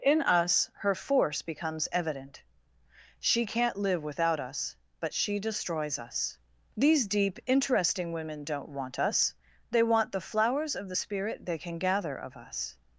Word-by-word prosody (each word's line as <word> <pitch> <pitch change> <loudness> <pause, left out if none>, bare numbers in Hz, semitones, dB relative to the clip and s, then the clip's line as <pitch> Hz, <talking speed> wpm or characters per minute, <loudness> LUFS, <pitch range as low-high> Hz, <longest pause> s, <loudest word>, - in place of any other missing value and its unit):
In 300 +3 +5
us 175 0 +4
her 200 -1 +1
force 260 - +1
becomes 160 -1 -3
evident. 145 -6 -3 0.8
"She 235 0 +3
can't 235 0 0
live 195 -4 +1
without 160 +2 0
us, 125 - -4 0.2
but - - -3
she 205 0 +1
destroys 170 -8 -2
us. 110 - -3 0.4
These 290 -2 +5
deep, 200 -1 +1
interesting 230 -10 +2
women 155 -2 -6
don't 145 -1 -5
want 135 -3 -7
us; - - +3 0.3
they 230 0 +5
want 225 -1 +3
the 190 -3 -4
flowers 255 +8 +1
of 195 - -7
the 185 - -2
spirit 200 +2 -2
they 170 -2 -3
can 170 +1 -7
gather 185 -5 0
of - - -10
us. 70 - -6
180 Hz, 155 wpm, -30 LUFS, 155-220 Hz, 0.8 s, In